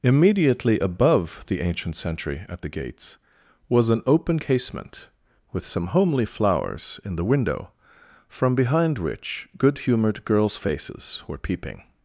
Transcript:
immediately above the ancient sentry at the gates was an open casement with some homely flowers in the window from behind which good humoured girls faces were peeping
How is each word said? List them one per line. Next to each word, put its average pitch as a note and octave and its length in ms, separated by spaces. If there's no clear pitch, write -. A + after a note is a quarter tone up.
immediately C#3 760
above G2 640
the E2 160
ancient E2+ 340
sentry D#2+ 540
at F2 140
the F#2 80
gates - 480
was A#2+ 220
an A2+ 180
open D#3+ 320
casement - 720
with F2+ 120
some F2 220
homely C#3+ 380
flowers D#2+ 800
in F#2+ 100
the E2 80
window G2+ 480
from B2+ 280
behind C#3+ 420
which - 500
good C#3 200
humoured A2 480
girls G#2+ 320
faces - 720
were - 100
peeping - 480